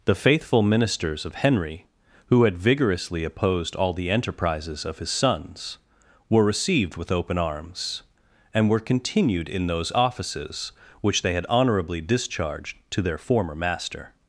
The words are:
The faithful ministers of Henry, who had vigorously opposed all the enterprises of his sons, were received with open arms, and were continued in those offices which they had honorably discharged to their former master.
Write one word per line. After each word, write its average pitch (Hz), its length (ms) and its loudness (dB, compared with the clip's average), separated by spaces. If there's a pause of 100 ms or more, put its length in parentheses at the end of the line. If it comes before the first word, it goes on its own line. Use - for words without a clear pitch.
The 101 100 4
faithful 131 480 4
ministers 104 640 0
of - 180 -4
Henry, 87 400 0 (420)
who 120 180 6
had 95 120 2
vigorously 95 680 0
opposed 87 520 -2
all 95 180 0
the 87 160 -4
enterprises 82 760 -2
of - 140 -8
his 82 140 -8
sons, 90 640 -2 (500)
were 110 160 6
received 104 540 0
with 85 140 -6
open 90 260 -2
arms, 80 640 -6 (500)
and 110 160 2
were 110 120 4
continued 127 680 0
in 92 200 -2
those 85 240 -2
offices - 800 -4 (300)
which 104 200 2
they 90 120 0
had 87 160 -2
honorably 101 500 2
discharged 80 760 -4 (140)
to 104 100 -2
their 82 160 0
former 92 380 0
master. 85 580 -4 (140)